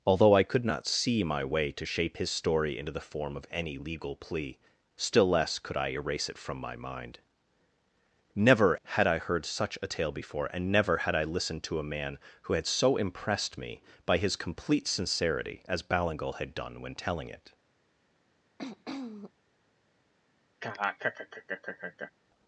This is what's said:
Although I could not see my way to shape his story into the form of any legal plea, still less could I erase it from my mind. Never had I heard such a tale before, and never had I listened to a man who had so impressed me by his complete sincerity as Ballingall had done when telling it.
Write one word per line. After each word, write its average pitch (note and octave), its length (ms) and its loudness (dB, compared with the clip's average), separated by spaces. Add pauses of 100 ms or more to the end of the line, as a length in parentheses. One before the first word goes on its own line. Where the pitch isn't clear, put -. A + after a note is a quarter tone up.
Although G2+ 300 10
I G2 80 8
could A#2+ 220 0
not D#2+ 220 -2
see A#2 360 2
my D2+ 200 0
way D2 300 0
to - 120 -8
shape - 320 -2
his F#2 160 -4
story D#2 480 0
into D2+ 140 -8
the D2 80 -6
form C#2+ 340 -6
of - 160 -10
any D#2+ 260 -4
legal - 400 -8
plea, D2+ 440 -8 (360)
still - 340 4
less E2 300 2
could - 200 -6
I C2+ 100 0
erase C#2+ 400 -4
it - 80 -10
from - 220 -8
my B1 180 -8
mind. B2+ 440 -10 (1120)
Never G#2+ 500 8
had - 220 2
I E2+ 120 4
heard E2+ 280 -2
such - 360 -4
a G2 60 -4
tale D#2+ 260 -2
before, D2 360 -6
and F2+ 240 -2
never F#2+ 260 4
had F2 160 0
I D#2+ 100 2
listened D#2+ 400 -2
to E2 140 -4
a D2+ 60 -2
man D2 340 -6 (260)
who F#2+ 100 0
had D#2+ 120 0
so B2+ 320 2
impressed - 580 -2
me A#1+ 260 -10 (220)
by F2+ 140 4
his F#2 180 0
complete - 520 -2
sincerity - 800 -2
as F2 160 -2
Ballingall D#2 540 -2
had C#2 180 -8
done A#1+ 260 -8
when - 140 -10
telling D#2 340 -6
it. - 220 -20 (4000)